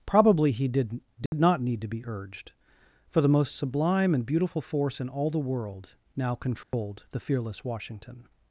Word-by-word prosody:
Probably 200 -8 +7
he 135 +3 -1
did 120 -2 -1 0.2
did 150 +6 -5
not 170 -2 +6
need 120 -2 -1
to 110 - -5
be 115 +2 -7
urged, 100 -3 -10 0.5
for 160 - +3
the 140 - +5
most 145 -1 +4
sublime 165 +6 +2
and 125 -4 -1
beautiful 165 +4 0
force 140 -1 -2
in 130 -1 -4
all 140 +3 -1
the 160 - -2
world 115 -10 -5 0.2
now 125 -2 -1
controlled 115 -4 -5
the 130 - -4
fearless 120 -6 -3
Washington. 120 +1 -9
130 Hz, 175 wpm, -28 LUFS, 115-150 Hz, 0.5 s, Probably